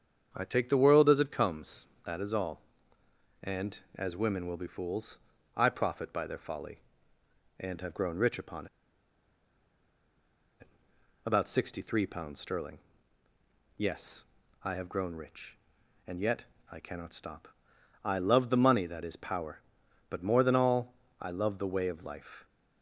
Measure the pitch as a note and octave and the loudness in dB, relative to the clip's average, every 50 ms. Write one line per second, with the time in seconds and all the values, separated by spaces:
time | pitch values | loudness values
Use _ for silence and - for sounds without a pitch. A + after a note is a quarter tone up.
0 | _ _ _ _ _ _ - - F#2+ - - B2+ B2 B2+ C#3+ C3 C3 C#3+ D3 D3+ | _ _ _ _ _ _ -10 -10 -8 0 0 0 2 2 4 6 8 10 10 10
1 | D3 C#3+ D3 C#3 C#3+ C#3 - - A#2 F#2 D#2+ D#2 - - - - - _ _ _ | 10 8 8 6 4 -2 2 2 2 2 0 -4 -10 -12 -14 -16 -16 _ _ _
2 | - F2 E2+ E2+ G2+ G2+ A2 G#2+ F#2 D#2+ D#2 - _ _ _ _ _ _ _ _ | -8 -8 -6 -4 -4 -2 0 -2 -2 -2 -6 -10 _ _ _ _ _ _ _ _
3 | _ _ _ _ _ _ _ _ - G2 G2 F#2 F#2+ G#2 G#2 - - _ - - | _ _ _ _ _ _ _ _ -6 -6 -4 -2 -4 -6 -6 -10 -20 _ -8 -6
4 | F#2+ F#2 E2+ F2+ A2 A2 G2+ F#2 F2 F2 F2 E2 F2+ E2+ - - F2+ F2 F#2 A2 | -6 -4 -2 0 0 0 0 -2 -4 -6 -6 -6 -8 -8 -6 -6 -4 -4 -4 -4
5 | - - - _ _ _ _ _ _ _ _ - A#2 B2 - - A2+ F2+ - - | -6 -8 -16 _ _ _ _ _ _ _ _ 2 2 2 4 2 -2 -2 0 -4
6 | E2 - - F2 D#2 D#2 E2 D#2 - - D#2+ D2 D2+ D2+ - - _ _ _ _ | -10 -6 -4 -6 -4 -4 -6 -10 -6 -8 -6 -6 -6 -12 -14 -16 _ _ _ _
7 | _ _ _ _ _ _ _ _ _ _ _ - - F#2+ F2+ E2 F#2 F2 - - | _ _ _ _ _ _ _ _ _ _ _ -10 -8 -8 -6 -6 -8 -8 -4 -2
8 | F#2+ F2 E2 F2+ A2 A#2+ - - - - E2+ D#2+ D2+ - _ _ _ _ _ _ | -4 -2 0 0 0 0 0 -2 -10 -10 -12 -12 -12 -14 _ _ _ _ _ _
9 | _ _ _ _ _ _ _ _ _ _ _ _ _ _ _ _ _ _ _ _ | _ _ _ _ _ _ _ _ _ _ _ _ _ _ _ _ _ _ _ _
10 | _ _ _ _ _ _ _ _ _ _ _ _ - _ _ _ _ _ _ _ | _ _ _ _ _ _ _ _ _ _ _ _ -20 _ _ _ _ _ _ _
11 | _ _ _ _ _ A2+ G#2+ G2+ G2 - - B2+ - - - G2 F2+ - - A2 | _ _ _ _ _ 2 2 2 2 2 -2 -2 -2 -2 -8 -10 -8 -2 0 0
12 | G2 - - F2 D#2+ D2+ C#2+ - - - F#2 F2 D2+ D2+ D#2+ D#2 _ _ _ _ | 0 0 -4 -8 -8 -8 -10 -12 -8 -6 -4 -4 -4 -6 -12 -16 _ _ _ _
13 | _ _ _ _ _ _ _ _ _ _ _ _ _ _ _ - G#2 G2 D#2+ - | _ _ _ _ _ _ _ _ _ _ _ _ _ _ _ -2 -2 -2 -2 -4
14 | - - - - - _ _ _ _ _ _ _ - F#2+ F#2 F#2 F#2 F2 - G2 | -10 -14 -14 -16 -18 _ _ _ _ _ _ _ -8 -6 -6 -6 -6 -4 -2 -2
15 | F#2+ F2 E2 D#2+ D2+ - _ - - - - _ _ _ _ _ _ _ _ _ | -2 -2 -6 -8 -10 -12 _ -16 -16 -16 -18 _ _ _ _ _ _ _ _ _
16 | _ - F2+ F2 G2 A2+ A#2+ - - _ _ _ _ - E2+ E2 - - F#2 E2+ | _ -10 -6 -2 0 0 0 -2 -6 _ _ _ _ -16 -16 -16 -10 -10 -10 -10
17 | E2+ E2 - - - E2 D#2 - - - _ _ _ _ _ _ _ _ _ _ | -10 -10 -14 -12 -12 -12 -14 -14 -18 -20 _ _ _ _ _ _ _ _ _ _
18 | - G#2+ F#2+ F#2+ F2+ G2 A2+ C3 B2+ A#2 B2+ B2 B2+ C3 B2+ G#2+ F2+ E2 E2+ E2 | -4 -2 0 0 4 6 6 6 6 4 4 6 6 6 6 4 0 -4 -8 -8
19 | E2 E2+ E2+ - - - G2 F2+ D#2+ D2+ D2+ - _ _ _ _ _ _ _ _ | -8 -8 -10 -10 -6 -6 -4 -4 -4 -6 -10 -14 _ _ _ _ _ _ _ _
20 | _ _ - D#2+ E2+ G2 A#2 B2 B2+ B2+ B2+ B2+ B2+ B2+ B2 B2 A#2 - _ _ | _ _ -8 -4 0 4 4 6 6 6 4 4 4 4 2 2 0 -4 _ _
21 | _ _ _ _ - F#2 F2 F#2 G#2 G#2+ G2+ F#2 G2 F#2+ F#2 F#2+ F#2 F#2 E2+ D2+ | _ _ _ _ -8 -6 -2 0 0 -2 0 -2 -4 0 0 0 0 0 -2 -6
22 | D#2 D#2 D2 D2 - - - - - _ _ _ _ _ _ _ | -10 -12 -12 -12 -14 -18 -20 -20 -20 _ _ _ _ _ _ _